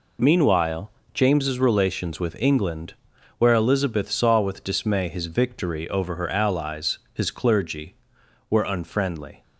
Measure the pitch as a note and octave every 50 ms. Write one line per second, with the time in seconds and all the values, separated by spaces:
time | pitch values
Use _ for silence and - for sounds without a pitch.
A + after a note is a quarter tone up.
0 | _ _ _ - A#2 C#3+ E3 F3+ D3+ A2 F#2+ F2 E2 E2 D#2+ D#2+ G2+ - _ _
1 | _ _ _ - C3 C3 C#3+ D3 C3+ C#3 B2+ B2 C3 B2 A2 G#2 F#2+ F#2 - -
2 | - E2+ D#2+ - F2+ E2 - - A#2 C#3 C#3+ B2 G2+ F2 D#2+ D#2+ E2 F2 - _
3 | _ _ _ _ _ _ _ _ A#2+ A#2+ A#2 A2+ A2 A#2+ C#3 C#3 C#3 C3 G#2+ G#2+
4 | F#2+ - - - A#2+ A#2 A2+ A2 G2+ G2 F#2+ - _ - F#2+ - - G#2+ G#2 G2
5 | F#2 E2+ D#2 F2 E2+ E2+ E2 B2 B2+ B2+ - - G2 F2 D#2+ D#2 D#2+ - - G2
6 | F2+ E2+ E2+ E2+ F2 - E2 G2+ G#2+ G#2 F#2 E2+ D2+ D2+ D#2 D#2 D#2 - - -
7 | _ _ _ - G2+ - - - - A#2+ A2 G#2 F#2 - - D#2 D#2 F2+ _ _
8 | _ _ _ _ _ _ _ _ _ _ A2 G#2+ G2+ - G2 F2+ E2+ - - G#2
9 | G2 F#2 E2+ D#2 D2 C2+ - - _ _ _